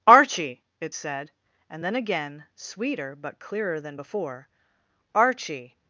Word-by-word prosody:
Archie!" 185 - +9 0.2
it 160 -2 -7
said, 145 -1 -6 0.4
and 160 +2 -10
then 185 +7 -1
again, 150 - -3
sweeter 220 - -5
but 145 0 -11
clearer 200 -6 -4
than 150 -1 -12
before, 140 -3 -7 0.6
"Archie! 165 - +2
155 Hz, 120 wpm, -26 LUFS, 145-215 Hz, 0.6 s, Archie